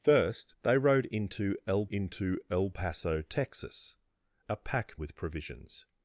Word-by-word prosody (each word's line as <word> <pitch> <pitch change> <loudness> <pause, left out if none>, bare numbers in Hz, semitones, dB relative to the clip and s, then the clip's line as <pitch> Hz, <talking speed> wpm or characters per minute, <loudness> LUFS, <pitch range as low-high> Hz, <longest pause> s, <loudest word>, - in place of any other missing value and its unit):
First 150 - +5
they 125 +3 +6
rode 135 -2 +6
into 100 -1 -1
El 100 +2 +3
into 95 -2 -2
El 95 +2 +2
Paso, 85 -4 -2
Texas, 80 - -4 0.5
a - - 0
pack - - -3
with 75 0 -9
provisions. 80 -2 -8
95 Hz, 130 wpm, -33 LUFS, 85-105 Hz, 0.5 s, they